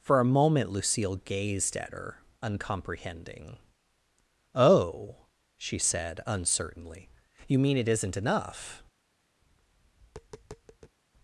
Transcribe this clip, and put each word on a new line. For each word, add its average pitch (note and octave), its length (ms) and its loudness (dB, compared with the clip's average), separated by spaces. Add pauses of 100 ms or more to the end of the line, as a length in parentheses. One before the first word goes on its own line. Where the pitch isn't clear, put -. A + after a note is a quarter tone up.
For C3+ 180 4
a B2 60 6
moment C#3 460 4
Lucille G2 460 0
gazed G2 600 -2
at - 160 -8
her, - 280 -12 (220)
uncomprehending. F#2 1160 -8 (960)
"Oh!" B2 720 4 (320)
she - 200 -6
said, E2 480 -2
uncertainly. E2+ 840 -6 (400)
"You C3+ 100 4
mean C#3 160 2
it A2+ 140 0
isn't G#2+ 260 0
enough?" - 680 -4 (2500)